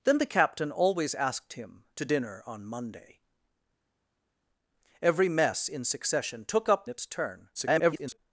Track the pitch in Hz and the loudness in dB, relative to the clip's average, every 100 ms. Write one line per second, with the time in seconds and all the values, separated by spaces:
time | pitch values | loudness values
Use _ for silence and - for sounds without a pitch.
0 | - 285 294 196 160 - 151 - 185 180 | 4 2 2 4 4 2 -4 2 2 4
1 | 147 - 135 - _ - 98 92 _ - | -2 0 -2 -2 _ -12 -12 -16 _ -8
2 | 131 147 117 98 - 107 104 117 120 92 | 0 0 0 -10 -12 -12 -8 -8 -8 -10
3 | - - _ _ _ _ _ _ _ _ | -18 -20 _ _ _ _ _ _ _ _
4 | _ _ _ _ _ _ _ _ _ _ | _ _ _ _ _ _ _ _ _ _
5 | 170 160 190 160 151 - - 147 120 - | 0 4 2 4 2 0 -6 -6 -6 -4
6 | - 147 - 117 107 214 214 196 - 123 | -2 -2 -2 -10 -2 0 2 2 0 -12
7 | - - 135 92 - - - 160 170 156 | -10 -6 -6 -6 -16 -8 0 4 2 0
8 | 139 - _ | -10 -12 _